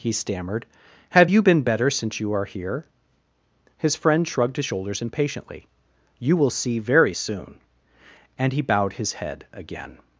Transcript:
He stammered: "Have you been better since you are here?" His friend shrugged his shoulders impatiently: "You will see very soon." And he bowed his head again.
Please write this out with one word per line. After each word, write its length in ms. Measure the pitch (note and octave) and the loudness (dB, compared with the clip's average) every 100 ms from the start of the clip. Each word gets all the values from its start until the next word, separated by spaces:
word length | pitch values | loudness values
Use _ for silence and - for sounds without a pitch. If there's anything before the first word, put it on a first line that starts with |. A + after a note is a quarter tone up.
He 100 | A#2 | -4
stammered: 540 | A2 - F#2 F2+ A2 - _ - - _ | -4 -4 -6 -4 -6 -8 _ -20 -20 _
"Have 180 | F3+ F3 | 6 6
you 140 | G#3 | 6
been 200 | G3 E3 | 6 4
better 280 | B2 A2 C3 | 2 0 0
since 320 | - A2 - | -2 -6 -4
you 100 | G#2 | -2
are 140 | G#2 | -2
here?" 400 | G2 G2 F2+ B2+ - _ _ _ _ _ _ _ _ _ | -4 -6 -6 -6 -10 _ _ _ _ _ _ _ _ _
His 200 | D#3 - | -2 0
friend 280 | D#3+ D#3 | 2 2
shrugged 300 | E3+ - B2 | 0 0 -2
his 100 | C3+ | -2
shoulders 380 | C#3 G2 G2 G2 | -6 -6 -6 -6
impatiently: 640 | A#2+ - D3 - - D#2+ _ _ _ _ _ _ | -6 -4 -4 -4 -12 -18 _ _ _ _ _ _
"You 180 | A#2+ F3 | 0 4
will 140 | C3+ | 2
see 260 | - B2+ A#2 | 2 -4 -4
very 380 | G#2+ D3 B2+ | 2 4 4
soon." 460 | F2 - G2 - - _ _ _ _ - - _ - | 0 -6 -8 -8 -20 _ _ _ _ -20 -20 _ -4
And 140 | C3 | -2
he 80 | C3+ | -2
bowed 340 | C3 G#2 G2 | 0 2 0
his 200 | - G#2 | -2 -8
head 320 | - E2 C#2+ - | -6 -8 -10 -14
again. 460 | - D#2+ E2 C2+ B1+ _ | -16 -12 -12 -12 -18 _